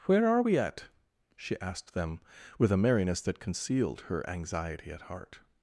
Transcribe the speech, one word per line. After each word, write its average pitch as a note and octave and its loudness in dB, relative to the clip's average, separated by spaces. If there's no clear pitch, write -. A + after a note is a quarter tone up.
"Where G#3 4
are A#3 4
we A3+ 4
at?" G#2 -2
she - -6
asked - -8
them, E2 -4
with G#2 4
a G2 4
merriness G2 2
that - -4
concealed F#2+ -4
her - -6
anxiety E2 -8
at D#2+ -12
heart. - -14